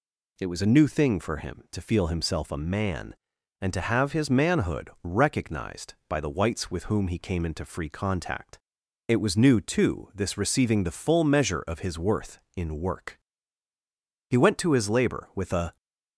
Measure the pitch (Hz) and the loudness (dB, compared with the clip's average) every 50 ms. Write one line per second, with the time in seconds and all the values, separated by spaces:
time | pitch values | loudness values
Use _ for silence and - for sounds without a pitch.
0 | _ _ _ _ _ _ _ _ 95 90 87 85 101 104 117 151 156 139 - - | _ _ _ _ _ _ _ _ -8 -6 -4 0 2 6 6 6 6 6 4 2
1 | 151 135 104 82 - - 78 69 - 69 - - - _ - - - - 110 107 | 2 2 2 -2 -2 -6 -6 -6 -6 -10 -12 -14 -18 _ -14 -14 -4 0 2 2
2 | 90 80 82 82 - - - 80 73 - - 71 76 85 95 104 107 101 80 60 | 2 2 0 -2 -2 -2 -2 -2 -4 -4 -6 -6 -4 -4 -2 -2 -2 -4 -4 -6
3 | 52 55 - _ _ _ _ _ _ _ _ _ 101 92 90 95 - 104 117 123 | -10 -12 -18 _ _ _ _ _ _ _ _ _ -6 -4 -4 -4 -2 0 0 0
4 | 139 143 156 160 151 151 127 127 147 170 180 160 98 87 76 58 - - - _ | 0 0 -2 -4 0 2 2 2 4 2 2 0 0 -2 -2 -4 -6 -12 -20 _
5 | - 87 87 107 139 151 - - - - 82 69 57 50 50 - - - - _ | -10 -4 2 2 2 2 2 -4 -6 -4 -8 -8 -8 -8 -12 -14 -16 -18 -18 _
6 | _ _ 82 78 76 76 69 87 101 120 113 - - - 90 85 - - 107 104 | _ _ -4 -4 -4 -4 -2 0 0 0 0 -2 -6 -6 -6 -8 -4 -2 0 0
7 | 98 87 90 82 - - 95 87 85 85 80 - 76 - - 92 82 73 - - | 0 -2 -4 -6 -4 -4 -2 -2 -2 -4 -4 -8 -12 -10 -8 -8 -8 -8 -6 -4
8 | 101 98 95 87 - - - - - _ - _ _ _ _ _ _ _ _ _ | -2 -2 -2 -2 -4 -6 -8 -8 -10 _ -20 _ _ _ _ _ _ _ _ _
9 | _ - 117 98 101 107 85 107 123 139 123 101 - - - - 196 113 69 - | _ 0 0 2 2 0 4 6 6 8 6 6 2 0 0 2 2 2 2 -2
10 | - - _ 98 98 90 - 101 98 - - 135 131 110 113 104 92 85 - - | -10 -18 _ -4 -4 -4 -2 -4 -2 0 2 2 2 4 4 2 2 0 -4 -4
11 | - - 160 170 160 147 139 147 131 101 90 73 - - 80 - - 92 80 82 | 0 2 2 4 4 4 4 4 4 2 -2 -4 -4 -6 -8 -6 -6 -8 -6 -2
12 | 85 104 104 78 - - - _ _ _ _ 95 85 78 78 76 82 92 80 - | -2 0 0 -2 -4 -10 -18 _ _ _ _ -6 -6 -6 -6 -4 -4 -4 -4 -6
13 | _ - - _ _ _ _ _ _ _ _ _ _ _ _ _ _ _ _ _ | _ -18 -18 _ _ _ _ _ _ _ _ _ _ _ _ _ _ _ _ _
14 | _ _ _ _ _ _ 127 123 127 - - - - 175 143 123 101 104 107 127 | _ _ _ _ _ _ 2 4 4 4 4 2 0 2 2 2 2 2 2 2
15 | 127 95 - - - _ _ 98 92 - - 87 85 85 _ _ _ _ _ _ | 2 2 -2 -6 -12 _ _ -6 -4 -2 -2 -2 -2 -2 _ _ _ _ _ _
16 | _ _ _ | _ _ _